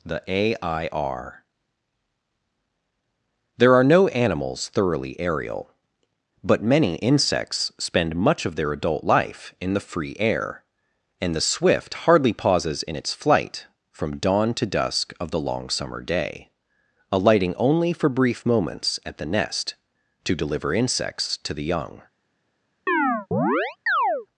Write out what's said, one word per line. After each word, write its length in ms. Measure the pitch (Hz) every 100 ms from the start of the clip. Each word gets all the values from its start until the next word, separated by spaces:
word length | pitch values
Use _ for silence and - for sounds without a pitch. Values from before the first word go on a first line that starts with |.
THE 200 | - 80 -
A 280 | 95 107 110
I 260 | 87 80 82
R 520 | 76 69 64 60 - _ _ _ _ _ _ _ _ _ _ _ _ _ _ _ _ _ _ _ _ _ -
There 160 | 123
are 80 | 127
no 240 | 135 175 196
animals 640 | 123 120 78 65 64 -
thoroughly 460 | - 95 76 65 -
aerial, 540 | 87 76 57 50 - _ _ _ _ _ _ _
but 200 | 92 95
many 320 | 110 147 113
insects 760 | 80 120 143 - 64 55 - - _
spend 380 | - 92 82
much 280 | 82 117 175 104
of 80 |
their 160 | 80 76
adult 320 | 73 85 76
life 500 | 92 127 62 - - _
in 140 | 92
the 40 | 101
free 360 | - - 139 -
air, 460 | 110 78 - - _ _ _ _ _ _
and 140 | 90
the 60 | 80
swift 520 | - - 175 82 -
hardly 400 | - - 170 127
pauses 480 | - 110 87 80 73
in 120 | -
its 180 | 76 -
flight 540 | - 151 120 57 - - _ _
from 260 | - 78 73
dawn 380 | 95 101 110
to 100 | 120
dusk 480 | 107 82 64 - - -
of 100 | 82
the 100 | 82
long 300 | 69 62 65
summer 320 | - 67 62
day, 480 | 64 85 57 50 - _ _ _ _ _ _
alighting 420 | 98 101 110 90 -
only 360 | 123 165 170
for 160 | 170 156
brief 340 | 127 127 113
moments 560 | 120 117 76 62 - -
at 140 | - -
the 60 |
nest 500 | 76 101 78 - - - _ _ _ _
to 100 | -
deliver 400 | 87 78 73 73
insects 640 | 92 123 - 52 - - -
to 160 | -
the 120 | 76
young. 360 | 73 85 55 50 _ _ _ _ _ _ _ _ - 415 698 - 202 - 294 - 480 679 - - 480 294 -